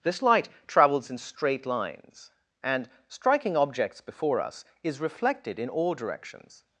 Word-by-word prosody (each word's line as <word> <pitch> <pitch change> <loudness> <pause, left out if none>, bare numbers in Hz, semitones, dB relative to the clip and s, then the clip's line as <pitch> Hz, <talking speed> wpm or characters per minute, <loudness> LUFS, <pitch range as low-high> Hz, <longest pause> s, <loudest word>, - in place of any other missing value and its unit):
This 175 +9 -1
light 235 -3 +6 0.2
travels 140 -3 +5
in 125 - -7
straight 135 +1 -3
lines 125 -1 -6 0.3
and, 130 -2 -1 0.2
striking 255 - +2
objects 140 -3 0
before - - -1
us, - - -9 0.2
is 155 -5 -4
reflected 245 - -2
in 120 +2 -4
all 165 +4 0
directions. 160 - -10
150 Hz, 140 wpm, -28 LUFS, 130-205 Hz, 0.3 s, light